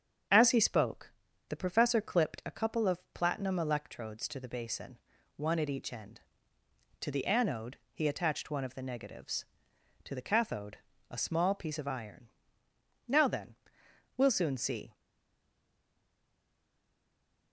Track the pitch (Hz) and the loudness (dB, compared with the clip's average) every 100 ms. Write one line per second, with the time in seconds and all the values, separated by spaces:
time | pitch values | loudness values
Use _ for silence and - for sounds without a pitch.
0 | _ _ _ 202 247 240 - 165 120 - | _ _ _ 6 8 6 4 2 2 -2
1 | - _ _ _ _ 156 180 226 233 226 | -16 _ _ _ _ -4 0 4 4 2
2 | - 180 156 - - - 220 233 208 175 | 2 2 2 -2 -12 -4 -2 2 0 0
3 | _ - 175 - 190 185 156 147 - - | _ -2 -2 0 -2 0 0 0 -2 -10
4 | 110 107 - 135 123 123 117 - - 117 | -8 -8 -8 -8 -6 -6 -6 -8 -10 -16
5 | _ _ _ - 151 165 147 135 - 117 | _ _ _ -4 0 0 0 -2 -4 -10
6 | 104 113 _ _ _ _ _ _ _ _ | -12 -18 _ _ _ _ _ _ _ _
7 | - 139 - 220 220 120 113 - _ - | -4 -2 0 2 2 -2 -6 -12 _ -2
8 | 151 143 170 147 - 147 131 - 131 123 | -2 2 -2 -2 -4 -4 -4 -6 -6 -8
9 | 104 - - - - _ _ _ _ _ | -10 -12 -8 -8 -8 _ _ _ _ _
10 | - 127 - 220 226 110 104 - _ _ | -8 -8 0 0 0 -4 -6 -12 _ _
11 | _ - - 165 180 202 160 151 139 131 | _ -8 -2 0 2 0 -4 -4 -4 -6
12 | 110 87 117 _ _ _ _ _ _ _ | -8 -14 -20 _ _ _ _ _ _ _
13 | - 285 269 123 98 - _ _ - - | 0 4 4 2 -6 -20 _ _ -20 -20
14 | _ - 269 - 160 135 - 117 - _ | _ 4 4 4 0 0 -4 -4 -8 _
15 | _ _ _ _ _ _ _ _ _ _ | _ _ _ _ _ _ _ _ _ _
16 | _ _ _ _ _ _ _ _ _ _ | _ _ _ _ _ _ _ _ _ _
17 | _ _ _ _ _ | _ _ _ _ _